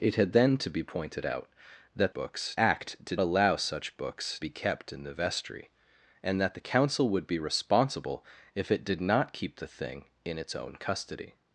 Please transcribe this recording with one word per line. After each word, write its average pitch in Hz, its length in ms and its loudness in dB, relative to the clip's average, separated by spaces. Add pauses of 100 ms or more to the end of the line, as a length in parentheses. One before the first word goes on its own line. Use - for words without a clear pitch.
It 110 140 2
had 98 180 4
then 131 240 8
to 120 120 -4
be 82 140 -2
pointed 76 440 -6
out 64 200 -4 (480)
that 98 200 2
books - 460 -8
Act - 460 0
did 90 160 -4
allow 92 340 4
such - 420 -6
books - 440 -8
be 80 120 -6
kept - 420 -6
in 71 120 -12
the 71 100 -10
Vestry, - 560 -6 (520)
and 95 180 0
that 95 140 0
the - 60 -12
Council 139 480 2
would 95 180 2
be 82 140 0
responsible 78 840 2 (320)
if 98 160 -4
it 104 140 2
did 98 160 -2
not 104 320 2
keep - 240 -8
the - 120 -10
thing 67 360 -10 (220)
in 82 120 -4
'its - 160 -8
own 67 220 -8
custody. - 600 -6 (200)